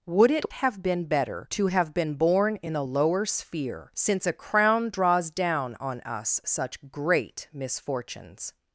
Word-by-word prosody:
'Would 210 +9 +6
it 310 0 -1
have 255 -8 -1
been 180 -2 -1
better 140 -7 -1
to 200 -2 +1
have 180 -4 +1
been 155 -3 -1
born 190 +8 +3
in 165 -4 -7
a 145 - -1
lower 150 +10 +1
sphere, 150 -9 -4
since 195 -3 0
a 175 - +1
crown 215 +4 +3
draws 180 -4 +2
down 155 -8 -1
on 130 -1 -7
us 110 -2 -2
such 130 +2 -3
great 150 +6 -1
misfortunes? 130 -2 -7
170 Hz, 160 wpm, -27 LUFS, 140-195 Hz, -, Would